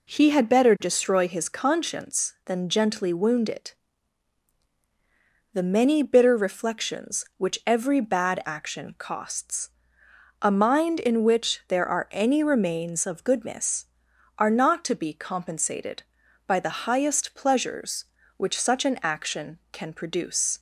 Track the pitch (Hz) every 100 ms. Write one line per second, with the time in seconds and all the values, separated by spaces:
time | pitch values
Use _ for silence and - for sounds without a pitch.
0 | _ - 294 294 220 247 254 202 175 -
1 | - 190 180 175 - - 269 330 - -
2 | - - - _ - 185 180 208 214 214
3 | 180 170 214 247 214 - - _ _ _
4 | _ _ _ _ _ _ _ _ _ _
5 | _ _ _ _ _ 196 180 202 254 302
6 | 247 247 247 240 190 - 226 220 - -
7 | - - - _ 185 - - 233 254 277
8 | 220 180 180 185 - 202 - - 143 -
9 | - - - - - - - _ _ _
10 | _ - - _ 208 196 220 285 330 330
11 | - 226 220 226 - - _ 180 - 175
12 | - - 226 294 302 262 185 165 170 165
13 | 202 165 - 262 - - - - - _
14 | _ _ _ - 214 226 269 339 - 220
15 | 156 - - 185 175 160 - - - -
16 | _ _ _ _ - 185 160 - - 254
17 | 294 269 - - 269 262 - - - -
18 | - _ _ _ 190 - - 254 285 254
19 | 165 156 - 165 147 160 _ - 160 156
20 | 165 175 - - - -